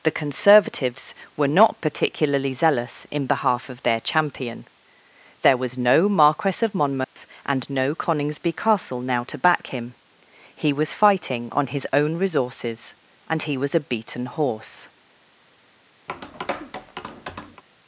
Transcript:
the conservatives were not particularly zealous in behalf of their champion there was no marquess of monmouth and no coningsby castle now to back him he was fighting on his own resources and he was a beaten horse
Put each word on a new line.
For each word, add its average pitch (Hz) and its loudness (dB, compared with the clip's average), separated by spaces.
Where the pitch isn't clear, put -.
the 156 2
conservatives 151 2
were 147 2
not 156 4
particularly 139 0
zealous 127 0
in 143 -2
behalf 127 0
of 123 -12
their 117 2
champion 123 -2
there 135 6
was 123 -2
no 131 4
marquess 180 2
of 220 -2
monmouth 139 -2
and 135 -2
no 135 0
coningsby 151 -2
castle 190 0
now 123 -2
to - -8
back 175 2
him 123 -8
he 151 0
was 147 0
fighting 131 2
on 139 0
his 139 -4
own 151 2
resources 131 -2
and 160 -2
he 143 -2
was 139 -2
a 156 4
beaten 123 -6
horse 127 -4